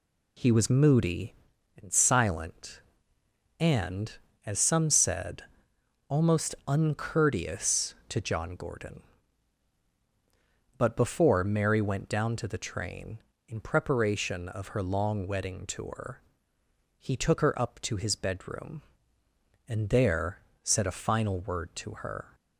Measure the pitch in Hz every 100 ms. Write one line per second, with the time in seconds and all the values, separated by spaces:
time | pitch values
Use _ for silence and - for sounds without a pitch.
0 | _ _ _ - 123 113 104 131 151 127
1 | 90 87 95 - _ _ _ - 95 -
2 | - 127 110 80 82 - - - _ _
3 | _ _ _ _ _ _ 165 131 87 92
4 | 107 - _ _ - 101 - 160 160 -
5 | - 87 92 - - _ _ _ _ _
6 | _ 143 165 160 - - - 143 156 147
7 | - 165 151 101 80 82 - - - -
8 | _ 113 - 90 85 90 85 85 - -
9 | _ _ _ _ _ _ _ _ _ _
10 | _ _ _ _ _ _ _ _ 117 -
11 | 123 - 160 92 98 104 104 110 101 98
12 | - 107 113 113 104 110 - - 90 92
13 | 92 113 _ _ _ 110 - 156 - 127
14 | 107 104 - 92 90 101 95 110 92 95
15 | 104 107 92 98 95 92 90 - - -
16 | - 135 _ _ _ _ _ _ _ _
17 | - 131 - 160 151 - 120 - - 104
18 | 107 - 95 95 - - - 156 _ _
19 | _ _ _ _ _ _ - 110 104 123
20 | 123 80 80 - _ _ - - 98 -
21 | - 110 107 92 92 90 82 - - -
22 | - 52 - _ _